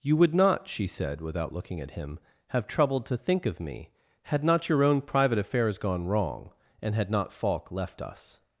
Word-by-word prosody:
"You 150 +2 +3
would 170 -1 +6
not," 190 +1 +5
she 110 - -3
said, 70 -3 -4
without 80 0 -5
looking 90 0 -7
at 70 - -9
him, 75 +1 -9 0.3
"have 125 -4 -2
troubled 135 -5 +2
to 125 - -2
think 185 +7 0
of - - -2
me 75 -6 -9 0.3
had 145 0 -1
not 165 +1 +3
your 145 -3 +5
own 140 -1 +5
private 135 -4 +3
affairs 110 0 0
gone 90 -3 -2
wrong 100 -5 -2 0.3
and 110 -1 -2
had 105 -3 0
not 105 -3 -1
Falk - - -2
left - - -6
us!" - - -12
115 Hz, 200 wpm, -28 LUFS, 90-145 Hz, 0.3 s, would